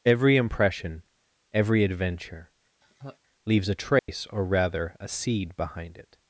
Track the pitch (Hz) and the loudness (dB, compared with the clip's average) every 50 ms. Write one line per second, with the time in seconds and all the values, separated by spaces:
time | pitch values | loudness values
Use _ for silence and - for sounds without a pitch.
0 | _ 123 120 120 131 139 139 131 120 110 - - 107 95 - - - 82 80 80 | _ 4 4 6 6 4 6 4 2 0 0 2 2 2 2 -2 -10 -10 -10 -12
1 | - _ _ _ _ _ _ _ _ _ - 107 104 107 113 110 104 95 92 90 | -16 _ _ _ _ _ _ _ _ _ 0 0 2 4 4 4 4 2 0 -2
2 | 92 92 90 87 - - - 80 80 _ _ _ _ _ _ _ _ _ _ _ | -2 -4 -4 -6 -10 -14 -16 -18 -20 _ _ _ _ _ _ _ _ _ _ _
3 | 135 135 - _ _ _ _ _ _ 110 110 107 95 101 98 - - - 143 131 | -20 -20 -20 _ _ _ _ _ _ 2 2 2 2 0 -4 -4 -2 2 2 2
4 | _ - - - - - - 107 95 90 95 92 92 90 85 82 85 82 - - | _ 0 -12 -12 -14 -8 -4 -4 -2 2 2 2 2 0 0 -4 -6 -6 -8 -14
5 | - 98 - - - 127 117 104 95 85 - - 82 82 - 85 82 82 82 - | -14 -12 -10 -6 -4 -2 -2 -2 -4 -6 -6 -8 -8 -8 -8 -12 -12 -12 -14 -20
6 | - _ _ _ _ | -20 _ _ _ _